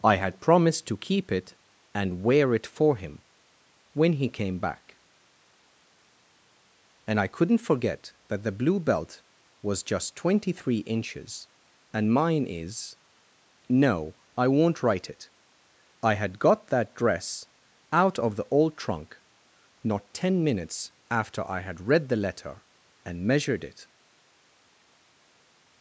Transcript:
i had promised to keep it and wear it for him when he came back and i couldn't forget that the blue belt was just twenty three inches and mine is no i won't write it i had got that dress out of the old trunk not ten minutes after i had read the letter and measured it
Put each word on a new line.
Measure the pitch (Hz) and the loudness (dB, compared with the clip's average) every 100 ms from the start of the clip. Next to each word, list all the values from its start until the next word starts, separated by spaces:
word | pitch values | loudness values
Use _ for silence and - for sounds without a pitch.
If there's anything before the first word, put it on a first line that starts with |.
i | 110 | 4
had | 98 95 - | 2 0 -2
promised | - 175 165 160 - | 4 6 4 0 -6
to | 107 | -8
keep | - 185 - | -2 -4 0
it | 92 - _ _ _ _ | -4 -4 _ _ _ _
and | 104 98 90 | -4 -2 0
wear | 104 143 135 | 2 4 4
it | 113 | 2
for | - - 151 120 | -2 0 2 2
him | 82 71 _ _ _ _ _ _ _ | -6 -14 _ _ _ _ _ _ _
when | 147 170 | 0 2
he | 147 143 | 2 -2
came | - 98 92 | -2 -4 -2
back | 85 - - _ _ _ _ _ _ _ _ _ _ _ _ _ _ _ _ _ _ _ _ _ | -4 -6 -16 _ _ _ _ _ _ _ _ _ _ _ _ _ _ _ _ _ _ _ _ _
and | - 107 | -2 0
i | 98 | 0
couldn't | - 175 226 - | 0 2 2 0
forget | 139 110 73 - _ _ | 0 0 -4 -12 _ _
that | 101 | -4
the | 107 | -4
blue | 98 131 196 | -2 0 0
belt | 147 95 82 - _ _ _ _ | 0 -2 -2 -16 _ _ _ _
was | 104 98 | -4 -4
just | - 98 - | -2 -4 -4
twenty | - 170 202 196 | -4 0 0 0
three | 165 - 113 | -4 -2 -2
inches | - 113 110 - - - - _ _ _ _ | 0 -4 -4 -12 -14 -16 -18 _ _ _ _
and | 107 107 | -2 2
mine | 123 165 160 123 | 2 2 0 -2
is | 85 85 107 - - _ _ _ _ _ _ - | -6 -10 -12 -14 -18 _ _ _ _ _ _ 0
no | 127 139 90 78 - _ | 4 4 2 -4 -12 _
i | - 127 | 0 2
won't | 139 170 160 | 4 2 2
write | 123 95 - | 0 0 -4
it | - - _ _ _ _ _ _ _ | -16 -20 _ _ _ _ _ _ _
i | 117 | 0
had | 101 101 92 | 2 -2 2
got | 156 214 - | 4 4 2
that | 127 107 | -2 -2
dress | - 120 85 - - - _ _ _ _ | 0 0 0 -4 -12 -14 _ _ _ _
out | 160 190 180 | 2 2 2
of | 113 104 | -2 -2
the | - | 0
old | 139 160 156 | 2 2 0
trunk | - 82 78 - _ _ _ _ _ _ | -6 -6 -8 -20 _ _ _ _ _ _
not | 113 104 - | -4 -4 -6
ten | - 185 190 | -6 -2 0
minutes | 160 104 82 - - _ _ | 0 -2 -4 -10 -14 _ _
after | 117 110 - 92 | -2 -2 -6 -6
i | 92 | -6
had | 92 85 95 | -8 -8 0
read | 160 135 | 0 2
the | |
letter | 113 98 - - - _ _ _ _ | 0 0 -4 -14 -16 _ _ _ _
and | - 87 98 | -12 -4 0
measured | 143 143 104 | 0 0 -4
it | 76 - - _ _ _ _ _ _ _ _ _ _ _ _ _ _ _ _ _ _ _ | -6 -16 -20 _ _ _ _ _ _ _ _ _ _ _ _ _ _ _ _ _ _ _